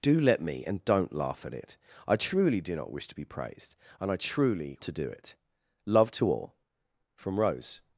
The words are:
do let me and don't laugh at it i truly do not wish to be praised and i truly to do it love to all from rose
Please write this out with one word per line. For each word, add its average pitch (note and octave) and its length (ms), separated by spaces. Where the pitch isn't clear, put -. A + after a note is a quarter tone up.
do D3 180
let C3 220
me C#2+ 240
and F#2 180
don't G2 300
laugh C#2 320
at A#1+ 80
it - 240
i A2 80
truly E3 460
do F2 140
not C#2+ 160
wish C#2+ 160
to - 80
be D2 100
praised - 500
and G2 120
i F#2 60
truly F2+ 640
to - 100
do C#2+ 160
it - 280
love A2 280
to A#2 160
all - 280
from G2 240
rose D#2+ 400